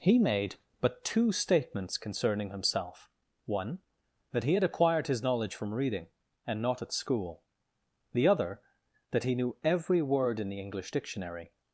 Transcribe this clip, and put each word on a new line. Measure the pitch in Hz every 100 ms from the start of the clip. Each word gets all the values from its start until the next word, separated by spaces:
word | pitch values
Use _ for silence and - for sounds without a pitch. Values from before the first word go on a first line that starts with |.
He | 170 240
made | 170 104 101 - _ _
but | 123 -
two | - 220 233
statements | 185 - 175 - 101 92 -
concerning | 104 95 113 104 101
himself: | 98 92 101 90 - - _ _ _
one, | - 101 98 185 _ _ _ _ _
that | 123
he | 117
had | 190
acquired | 190 - 170 165 147
his | 123
knowledge | 127 123 107
from | - 107
reading, | 110 139 98 82 _ _ _ -
and | 107
not | 120 123
at | 117
school; | - - 120 90 82 _ _ _ _ _ _ _
the | 120 151
other, | 180 90 101 _ _ _ _ _
that | 123
he | 127
knew | 123 123 -
every | 156 175 165 180
word | 139 135 127 110
in | 98
the | 98
English | 98 98 92
dictionary. | 143 - - 87 85 85 _ _